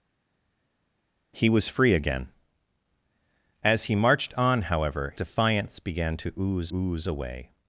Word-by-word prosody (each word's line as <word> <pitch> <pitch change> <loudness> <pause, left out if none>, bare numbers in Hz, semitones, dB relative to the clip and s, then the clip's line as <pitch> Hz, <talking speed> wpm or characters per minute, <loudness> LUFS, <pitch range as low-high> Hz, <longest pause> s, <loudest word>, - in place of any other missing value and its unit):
He 115 - +4
was 110 -3 +4
free 130 -3 +4
again. 65 -6 -1 1.4
As 110 0 +5
he 110 - 0
marched 120 +7 +3
on, 125 -2 +2
however, 75 -4 -3
defiance 110 -3 -1
began 85 -4 -4
to - - -7
ooze 95 -4 -3
ooze 90 -3 -4
away. 65 -8 -7
90 Hz, 115 wpm, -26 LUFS, 80-110 Hz, 1.4 s, As